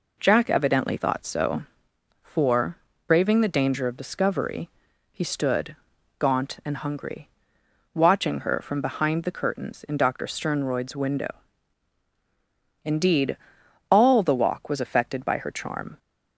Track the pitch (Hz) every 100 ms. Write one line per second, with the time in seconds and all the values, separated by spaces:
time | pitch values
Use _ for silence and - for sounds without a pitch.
0 | _ _ - 220 233 139 143 135 - -
1 | - - - 78 80 - - _ _ _
2 | _ _ - - 135 120 160 - _ _
3 | _ 170 190 220 214 156 135 131 127 127
4 | 139 - 190 165 - - 170 _ _ _
5 | _ - 175 - 143 95 76 - _ _
6 | _ _ 139 131 135 - 147 143 147 147
7 | - - - _ _ _ _ _ _ 160
8 | 165 196 156 143 - 123 - 143 139 -
9 | 151 160 165 - 123 - - - - 147
10 | 127 - - - 160 147 135 123 127 139
11 | 135 139 - - _ _ _ _ _ _
12 | _ _ _ _ _ _ _ _ - 156
13 | 185 156 135 - - _ _ _ _ 202
14 | 254 254 170 131 107 - - 139 127 127
15 | - 131 - - - - - - - -
16 | _ _ _